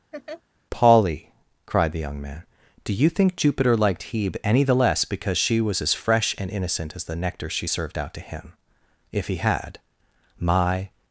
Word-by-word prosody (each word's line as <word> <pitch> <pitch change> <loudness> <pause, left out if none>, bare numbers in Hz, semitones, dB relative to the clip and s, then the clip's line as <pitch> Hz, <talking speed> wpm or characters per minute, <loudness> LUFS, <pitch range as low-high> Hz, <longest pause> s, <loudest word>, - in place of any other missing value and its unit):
"Polly," 110 -10 +4 0.3
cried 80 -2 +1
the 80 - -5
young 70 -2 -7
man, 70 +4 -11 0.4
"do 105 - -3
you 145 +11 +3
think 185 +1 +1
Jupiter 135 -6 +2
liked 105 -3 -1
Hebe 105 -5 -3
any 120 +6 +4
the 130 -2 +3
less 125 -2 +3
because 100 -2 -4
she 115 -1 +2
was 105 -6 0
as 75 - +2
fresh 115 -1 +1
and 95 -2 -6
innocent 90 -5 -4
as 90 - -7
the 80 - -7
nectar 90 +1 -5
she - - -3
served - - -3
out - - -6
to - - -10
him? - - -13 0.6
If - - -3
he - - -3
had, - - -2 0.6
my 90 +2 0
100 Hz, 180 wpm, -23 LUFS, 85-115 Hz, 0.6 s, Polly